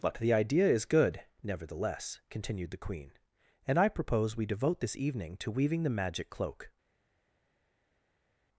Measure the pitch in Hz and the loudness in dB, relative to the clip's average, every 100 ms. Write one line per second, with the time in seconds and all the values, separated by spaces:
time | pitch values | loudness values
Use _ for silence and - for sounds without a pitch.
0 | 85 - 117 110 107 147 190 117 - 156 | -2 0 2 4 4 4 4 4 4 4
1 | 110 76 - _ 104 87 80 80 101 80 | 4 0 -16 _ -6 -6 -6 -4 -4 -4
2 | - - _ 110 - 101 85 92 - 87 | -10 -12 _ -8 -4 -4 -4 -6 -6 -6
3 | 69 - _ _ _ _ - 143 208 - | -10 -20 _ _ _ _ 0 4 4 0
4 | - 113 110 110 104 104 139 175 113 - | 0 2 2 0 -2 0 0 0 -4 -2
5 | 143 123 80 95 - 113 143 165 156 110 | -4 -4 -8 -6 -4 0 0 2 0 0
6 | 92 85 - - 87 - - _ _ _ | -2 -4 -8 -4 -4 -4 -18 _ _ _
7 | _ _ _ _ _ _ _ _ _ _ | _ _ _ _ _ _ _ _ _ _
8 | _ _ _ _ _ | _ _ _ _ _